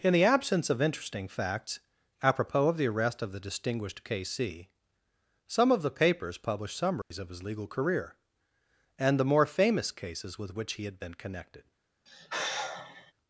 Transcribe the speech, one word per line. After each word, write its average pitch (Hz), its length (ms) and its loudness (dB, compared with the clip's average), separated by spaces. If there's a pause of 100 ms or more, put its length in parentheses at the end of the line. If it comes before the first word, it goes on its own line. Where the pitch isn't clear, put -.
In 185 100 6
the 175 100 6
absence 214 480 4
of 120 100 2
interesting 113 460 -2
facts 98 520 -4 (440)
apropos 139 460 2
of 165 80 -2
the 147 100 0
arrest 110 340 0
of 98 120 -6
the 98 60 -10
distinguished 104 640 -6
K 98 200 -4
C, 92 440 -6 (800)
some 247 260 4
of 214 120 2
the 139 80 0
papers 165 480 2
published 104 360 -4
summaries 165 440 -2
of 92 100 -10
his 90 140 -12
legal 107 240 -6
career, 151 500 -2 (800)
and 135 220 4
the 135 120 4
more 147 140 8
famous 190 460 2
cases - 480 -10
with 95 160 -10
which 110 180 -6
he 104 120 -6
had 95 140 -8
been 85 140 -10
connected. - 520 -12 (1600)